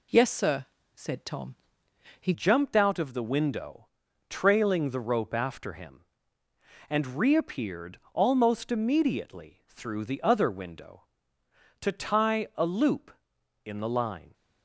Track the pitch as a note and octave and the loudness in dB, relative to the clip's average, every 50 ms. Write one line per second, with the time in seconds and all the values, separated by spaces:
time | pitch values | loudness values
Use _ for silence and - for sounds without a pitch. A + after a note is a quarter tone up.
0 | _ _ - A3+ B3 - - - G#3 E3 C#3+ C3+ C3+ _ _ _ _ _ _ - | _ _ 4 4 4 4 0 -2 0 0 0 -2 -6 _ _ _ _ _ _ -12
1 | - - C3+ B2 _ - - C#3 C2 C3 B2+ _ _ _ _ _ _ _ _ _ | -8 -8 -8 -8 _ -10 -10 -8 -10 -12 -14 _ _ _ _ _ _ _ _ _
2 | _ - - _ _ F#3+ E3+ - - F#3 A3+ C#4+ C#4+ - - G#3+ G3+ G3+ F#3+ - | _ -20 -20 _ _ -2 -2 0 4 4 4 4 2 2 2 2 4 4 0 -2
3 | D#3 C3+ A#2+ B2 A#2 G#2+ C3 D3 D#3 D3 A#2 F#2+ D2+ D2 - - - _ _ _ | -4 -4 -4 -6 -2 0 0 2 2 0 -2 -4 -8 -8 -14 -18 -20 _ _ _
4 | _ _ _ _ _ _ - - - G3 G3+ A3 G#3+ G3+ F#3+ E3+ D3+ C#3 A#2+ C3 | _ _ _ _ _ _ -10 2 2 4 4 4 2 2 2 0 0 -2 -4 -4
5 | A2+ A2+ B2 A#2 A2 F2+ - A2+ B2 C3 - - - G2+ F2 F2 F2 D2 C2 C2+ | -2 0 0 -2 0 -2 -4 -4 -4 -4 -6 -10 -12 -12 -12 -12 -14 -16 -18 -20
6 | _ _ _ _ _ _ _ _ _ _ _ _ _ _ - - - _ D3+ D3 | _ _ _ _ _ _ _ _ _ _ _ _ _ _ -20 -20 -10 _ -2 -2
7 | C#3+ B2+ B2+ C#3+ G#3 C4+ D4+ D#4+ D#4+ - - - A2+ G2 F2+ E2+ E2+ F2 - - | -2 -2 -2 0 2 4 4 2 0 -2 -6 -6 -4 -4 -6 -8 -10 -12 -14 -18
8 | _ - _ - F#3+ A#3+ C4+ B3+ A#3+ A#3 A#3 - - - A#3+ A3 A3 A#3 C#4+ D#4+ | _ -10 _ 0 2 2 4 4 4 4 2 0 -4 -4 -4 -2 0 0 0 2
9 | D#4 C#4 F#3 G#2+ D#2 - - F2 D#2 D#2+ - _ _ _ _ - - A#2 G#2+ G#2+ | 2 2 0 -2 -6 -8 -14 -14 -16 -16 -20 _ _ _ _ 0 2 2 2 2
10 | G#2+ G2+ C3+ - - F#3 A#3+ G3+ F#3 B2 F#2+ F#2+ F#2 F2 E2 D#2 D2+ E2+ F2+ - | -2 -4 -4 0 4 4 4 4 4 0 0 -4 -8 -10 -10 -14 -16 -18 -20 -20
11 | _ _ _ _ _ _ _ _ _ _ _ _ _ _ _ _ - G3+ F#3+ - | _ _ _ _ _ _ _ _ _ _ _ _ _ _ _ _ -4 -4 -4 -4
12 | - - G#3 G#3+ A3 A3 A3 A3 G#3+ - _ - E3 E3+ F3+ G#3 D4 C#4+ D#3+ - | -4 0 2 2 2 2 0 -2 -4 -6 _ -2 -2 -2 0 2 2 2 2 0
13 | _ - - _ _ _ _ _ _ _ _ _ _ G#2+ G#2 G#2 G#2+ A2+ A#2+ B2 | _ -18 -20 _ _ _ _ _ _ _ _ _ _ -10 -8 -6 -4 -2 0 0
14 | A#2+ A2 G2 D#2+ D2+ D2 _ _ _ _ _ _ | 0 -2 -4 -8 -14 -20 _ _ _ _ _ _